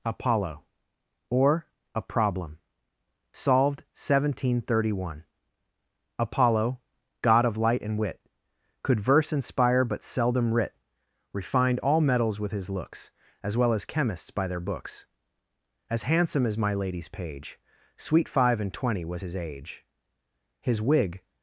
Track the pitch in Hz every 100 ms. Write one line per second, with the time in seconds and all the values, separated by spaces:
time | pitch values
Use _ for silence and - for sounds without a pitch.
0 | 117 - 127 113 90 73 _ _ _ _
1 | _ _ _ 127 135 165 _ _ _ 113
2 | - 123 104 92 80 76 _ _ _ _
3 | _ _ _ - - 131 143 143 _ -
4 | - 139 147 131 131 123 - 113 110 98
5 | 90 78 - _ _ _ _ _ _ _
6 | _ - 117 - 123 113 113 127 _ _
7 | _ _ 123 113 120 107 113 123 107 107
8 | 104 - _ _ _ _ _ _ - 117
9 | 107 143 151 147 - - 123 127 120 110
10 | - - 120 123 117 113 104 _ _ _
11 | _ _ _ 101 - 131 127 123 135 160
12 | 147 123 113 104 104 101 92 95 69 -
13 | - _ _ _ 101 113 120 110 - 151
14 | 131 87 - - 92 90 90 78 - -
15 | - _ _ _ _ _ _ _ _ 117
16 | 127 165 175 143 120 104 104 101 98 90
17 | - - 85 71 - - _ _ _ -
18 | - 160 156 143 123 113 98 - 123 101
19 | 82 87 90 90 85 69 71 - _ _
20 | _ _ _ _ _ _ - 110 110 151
21 | 95 92 _ _